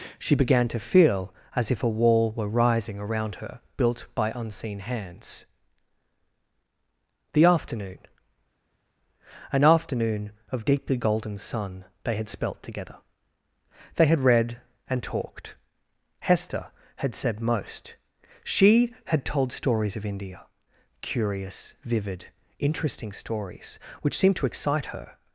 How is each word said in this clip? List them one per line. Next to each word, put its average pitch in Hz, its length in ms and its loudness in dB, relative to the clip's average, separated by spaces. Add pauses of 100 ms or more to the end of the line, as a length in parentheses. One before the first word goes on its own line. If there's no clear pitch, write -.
(180)
She - 160 2
began 123 340 4
to 117 100 -4
feel 107 540 4 (220)
as 120 160 0
if 117 120 0
a 120 60 2
wall 113 420 4
were 110 160 -4
rising 113 520 0
around 107 360 -4
her, - 240 -12 (180)
built 120 380 0
by 110 180 0
unseen 110 460 -6
hands. 98 680 -8 (1900)
The 151 120 6
afternoon, 113 540 0 (1500)
an 139 140 4
afternoon 113 680 2 (200)
of 113 140 -4
deeply 139 320 2
golden 110 400 0
sun, 95 480 -6 (200)
they 113 120 -2
had 107 120 -4
spelt - 340 -4
together. 104 340 -10 (1000)
They 160 120 6
had 151 140 2
read 120 400 4 (280)
and 127 140 -2
talked. - 520 -8 (640)
Hester - 460 0 (300)
had 127 180 -4
said 107 260 -2
most. - 560 -4 (480)
She 233 480 6 (140)
had 147 180 0
told 131 280 0
stories 110 440 0
of 101 80 -6
India, 98 400 -6 (560)
curious, 98 840 -2
vivid, 104 440 -2 (320)
interesting 143 540 -2
stories, - 680 -6 (220)
which - 160 0
seemed 190 200 4
to 135 100 0
excite 143 400 0
her. - 300 -12 (180)